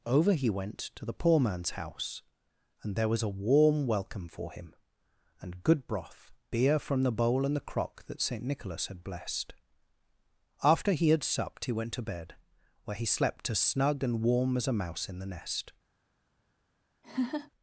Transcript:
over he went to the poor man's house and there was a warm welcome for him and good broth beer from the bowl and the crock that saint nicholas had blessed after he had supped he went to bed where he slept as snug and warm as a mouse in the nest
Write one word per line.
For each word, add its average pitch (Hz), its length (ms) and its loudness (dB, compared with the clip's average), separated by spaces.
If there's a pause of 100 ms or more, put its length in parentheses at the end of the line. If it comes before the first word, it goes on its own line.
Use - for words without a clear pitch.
over 156 280 4
he 131 160 2
went 98 300 -4 (160)
to - 100 -10
the 110 80 -4
poor 165 260 4
man's 92 320 0
house - 520 -8 (580)
and 101 140 -4
there 113 140 2
was 110 120 2
a 110 80 0
warm 143 560 4
welcome 98 440 -2
for 87 220 -8
him 85 240 -12 (640)
and 90 240 -10
good 156 260 4
broth - 440 -8 (180)
beer 135 300 4
from 135 240 0
the 127 80 4
bowl 120 340 2
and 147 100 0
the 143 60 -2
crock - 440 -4
that - 160 -8
saint - 240 -4
nicholas 98 420 -4
had 90 160 -12
blessed - 500 -8 (1080)
after 165 300 4
he 156 160 4
had 156 160 4
supped - 400 -4
he 123 80 -2
went 113 220 -4
to 123 80 -4
bed 87 320 -8 (500)
where 104 120 -6
he 104 80 -4
slept - 440 -2
as 110 100 -2
snug 135 440 0
and 117 200 0
warm 123 340 2
as 123 120 0
a 127 40 0
mouse 90 360 -4
in 90 100 -8
the 95 80 -6
nest - 460 -8 (1900)